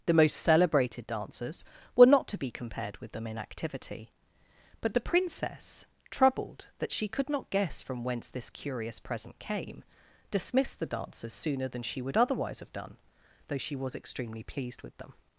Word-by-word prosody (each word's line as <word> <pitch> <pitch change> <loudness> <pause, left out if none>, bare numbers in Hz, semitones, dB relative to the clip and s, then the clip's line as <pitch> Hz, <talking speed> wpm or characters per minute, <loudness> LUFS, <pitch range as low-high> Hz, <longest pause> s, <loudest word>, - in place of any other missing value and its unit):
The 170 - +4
most 155 -2 +8
celebrated 145 -9 +5
dancers 120 - -2 0.3
were 245 +1 +12
not 275 0 +6
to 205 - -1
be 135 - -5
compared 110 -4 -8
with 115 -3 -14
them 115 +1 -8
in 110 0 -7
activity. 110 - -7 0.7
But 225 -2 -3
the 245 - +2
princess, 355 +4 +2 0.2
troubled 265 -1 +1
that - - -5
she 215 -2 0
could 270 +5 -3
not 285 -3 -4
guess 195 -4 0
from 125 -2 -7
whence 125 -2 -3
this 125 -2 -5
curious 115 -5 -6
present 120 -1 -7
came, 210 -1 -7 0.5
dismissed 250 +7 +3
the 165 - -3
dancers 115 -1 -2
sooner 135 -4 0
than 125 -1 -8
she 125 +2 -4
would 135 +2 -6
otherwise 245 +4 +1
have - - -16
done, - - -10 0.5
though 145 - -3
she 145 +2 -4
was 130 -1 -5
extremely 110 -3 -3
pleased 125 0 -6
with - - -15
them. - - -15
135 Hz, 175 wpm, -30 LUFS, -, 0.7 s, were